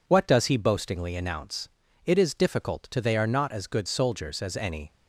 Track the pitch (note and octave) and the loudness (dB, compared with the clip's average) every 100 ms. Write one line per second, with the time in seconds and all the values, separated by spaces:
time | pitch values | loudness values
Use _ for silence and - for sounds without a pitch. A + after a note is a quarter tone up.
0 | _ F#3 - B2+ - B2+ G#2+ G#2 - F2+ | _ 4 6 4 4 2 2 0 -2 -6
1 | F2 F2 F2+ D#2 - - - _ _ _ | -4 -4 -4 -6 -8 -12 -12 _ _ _
2 | - F3+ E3+ - F3+ A#2 - D#2+ - C3+ | 0 2 2 2 0 0 -4 -6 -6 -2
3 | A#2 A2 A2 C3 C#3+ G#2+ - A#2 F#2+ - | 0 2 2 0 -2 -6 -4 -4 -4 -2
4 | B2+ G#2 - - G2 G2+ G2+ D#2 D2+ _ | -2 -2 -8 -6 -6 -4 -4 -6 -10 _